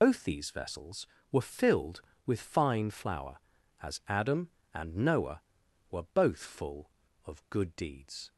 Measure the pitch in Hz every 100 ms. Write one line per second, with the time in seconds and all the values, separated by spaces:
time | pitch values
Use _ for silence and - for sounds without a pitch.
0 | 240 247 - 73 71 - - - 76 -
1 | - _ _ 135 - - 247 110 73 87
2 | _ _ - 117 - - 143 113 107 -
3 | 110 80 69 - _ _ _ _ 71 -
4 | - 101 110 156 170 _ _ 80 80 85
5 | 143 147 69 76 _ _ _ _ _ 87
6 | 80 190 170 - - - 76 71 - _
7 | _ _ - 82 _ 107 90 - 85 67
8 | 69 - -